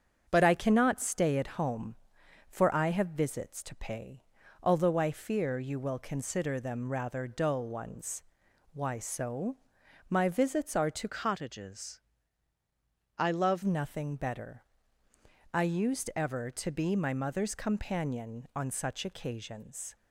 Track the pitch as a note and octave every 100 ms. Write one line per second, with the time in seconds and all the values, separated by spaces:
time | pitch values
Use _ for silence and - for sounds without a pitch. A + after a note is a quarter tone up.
0 | _ _ _ F3 E3+ E3+ A3+ A3 B3+ -
1 | - - E3 C#3 C3+ - D3+ A#2 A2+ A2
2 | - - - - - - F#3 D3+ D#3+ F3
3 | F#3 D3+ D3 - - - - - - A2
4 | B2+ C3 _ _ - - - F3 F3 E3
5 | D#3 - - A3 C#3+ B2+ C3 C#3 C3+ B2+
6 | - C#3 - F#3 D#3 C3+ B2 A#2+ B2 C3
7 | B2 C3 B2+ A#2 D#3+ C3+ A#2 A2+ A2+ -
8 | - - - _ _ _ _ C#3+ C#3 A#2+
9 | - - B2 B2 G3+ C4+ _ _ - -
10 | - F#3 F#3 F3 C4 D4+ - F3+ D#3 -
11 | G#3 - A3+ F#3+ C3 - G2 G2+ - -
12 | _ _ _ _ _ _ _ _ _ _
13 | _ - E3 E3+ F#3 F#3 G3 E3 D3 -
14 | D3 C#3+ C3 A#2 A2+ A#2+ _ _ _ _
15 | _ _ - _ - E3+ F3 E3+ A3+ C4
16 | - - D3+ B2+ A#2+ - F3 D3 D#3+ G3+
17 | D3 C3 C#3 F#3 G#3 - A3 G#3 - F#3
18 | D3+ A#2+ A2+ A2+ B2 C#3+ C3+ - C3 -
19 | F#3+ - C3+ A2+ - A2 A2 - - -
20 | _